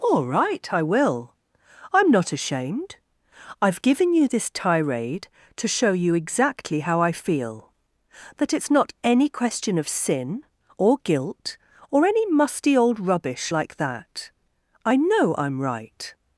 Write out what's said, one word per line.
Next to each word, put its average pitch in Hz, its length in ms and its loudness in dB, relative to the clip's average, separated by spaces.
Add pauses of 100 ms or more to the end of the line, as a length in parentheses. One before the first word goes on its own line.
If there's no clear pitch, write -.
"All 320 240 2
right, 233 480 -2
I 175 80 0
will. 160 540 0 (580)
I'm 381 160 6
not 196 240 4
ashamed. 151 640 -6 (640)
I've 190 220 0
given 349 320 2
you 311 160 4
this - 200 -2
'tirade' 151 760 -2 (300)
to 233 100 -6
show 214 240 0
you 175 240 2
exactly 170 640 -2
how 165 220 0
I 170 100 2
feel 123 640 -4 (640)
that 294 160 -2
it's 302 180 -4
not 285 220 2 (100)
any 247 240 4
question 226 500 -4
of 151 120 -2
sin 147 560 -4 (320)
or 226 220 2
guilt - 580 -4 (340)
or 285 140 4
any 440 220 2
musty 294 500 2
old 233 240 2
rubbish 175 520 -2
like 156 260 -4
that! 123 560 -8 (520)
I 240 120 2
know 311 420 2
I'm 139 220 -4
right! 120 520 -8 (260)